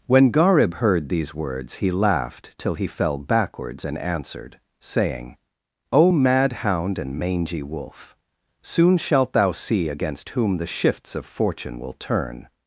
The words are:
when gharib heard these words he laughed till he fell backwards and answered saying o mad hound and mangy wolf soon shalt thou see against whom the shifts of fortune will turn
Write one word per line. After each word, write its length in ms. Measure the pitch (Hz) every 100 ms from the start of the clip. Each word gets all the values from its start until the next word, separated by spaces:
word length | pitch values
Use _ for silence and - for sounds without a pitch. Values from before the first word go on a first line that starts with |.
| -
when 240 | 131 135
gharib 440 | 139 180 175 101
heard 340 | - 113 90 71
these 240 | 85 73
words 420 | 76 71 65 64
he 160 | - 95
laughed 600 | 90 104 80 60 - - -
till 160 | -
he 140 | 82 92
fell 300 | - 85 71
backwards 680 | 73 113 98 - 64 69
and 140 | 78 71
answered 600 | 87 82 69 64 58 - _ _
saying 560 | - 123 92 64 62 - _ _ _ _ _
o 180 | 135 180
mad 420 | 170 131 131 135 110
hound 340 | 110 90 87 92
and 200 | 67 69
mangy 440 | 90 90 82 82
wolf 540 | 71 76 65 - - _ _ _ _ _
soon 340 | - - 170 180
shalt 340 | - 143 131
thou 200 | 120 98
see 360 | 85 - 104 80
against 420 | 73 80 71 -
whom 260 | 131 110 90
the 100 | 85
shifts 480 | - 156 - -
of 120 | 78 -
fortune 520 | - 107 - - 60
will 160 | 64
turn 540 | - - 110 62 60 - _